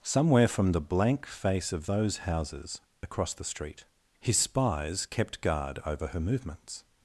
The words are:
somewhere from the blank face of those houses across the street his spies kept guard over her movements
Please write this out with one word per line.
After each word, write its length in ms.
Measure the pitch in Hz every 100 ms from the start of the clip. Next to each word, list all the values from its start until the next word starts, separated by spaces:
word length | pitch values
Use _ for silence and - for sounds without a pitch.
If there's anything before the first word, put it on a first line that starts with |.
somewhere 440 | - 135 160 123 117
from 240 | - 95
the 100 | 85
blank 440 | 76 92 110 135
face 460 | - - 101 95 -
of 160 | 80
those 340 | 78 101 107 -
houses 640 | - 82 76 71 - - _ _
across 320 | - - 90
the 100 | -
street 400 | 95 - 76 - - _ _ _
his 160 | - 110
spies 720 | - 135 127 76 78 92
kept 380 | - - 110 -
guard 380 | 92 78 69 69 78
over 220 | 73 76
her 120 | 85
movements 640 | 85 127 - 78 - - _ _